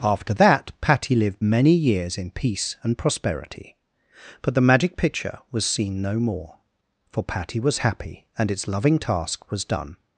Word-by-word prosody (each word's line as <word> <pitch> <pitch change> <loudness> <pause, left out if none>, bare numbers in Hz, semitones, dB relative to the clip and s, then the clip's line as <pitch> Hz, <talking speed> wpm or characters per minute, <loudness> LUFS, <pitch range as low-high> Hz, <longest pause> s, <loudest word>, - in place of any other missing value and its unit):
After 105 +1 0
that 100 - +5
Patty 130 - +3
lived 105 -2 0
many 115 +9 +5
years 100 - +1
in 90 -3 -8
peace 110 -7 -3
and 115 +1 -1
prosperity; - - -4 0.7
but - - -1
the 130 - +4
magic 130 +9 +5
pitcher 165 -3 -3
was 110 -5 -1
seen 100 -3 -1
no 100 +3 -2
more, 110 -6 -4 0.5
for - - -4
Patty 115 - -6
was 145 +5 +1
happy, - - -4
and 110 -3 0
its 100 +1 -4
loving 145 +11 +2
task 85 - -4
was 100 -2 -3
done. - - -6
110 Hz, 165 wpm, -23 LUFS, 100-130 Hz, 0.7 s, that